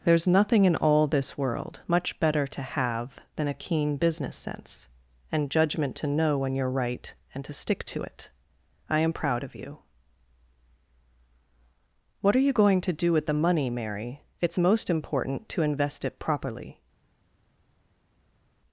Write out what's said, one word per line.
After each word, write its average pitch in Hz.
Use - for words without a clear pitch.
There's 170
nothing 196
in 175
all 151
this 147
world 120
much 175
better 151
to -
have 120
than 151
a 139
keen 147
business 156
sense, -
and 147
judgment 151
to -
know 147
when 135
you're 131
right 123
and 139
to -
stick -
to -
it. -
I 156
am 160
proud 131
of 135
you. 147
What 208
are 269
you 277
going 196
to 180
do 170
with 156
the 151
money, 151
Mary? 117
It's 175
most 185
important 143
to -
invest 147
it -
properly." 135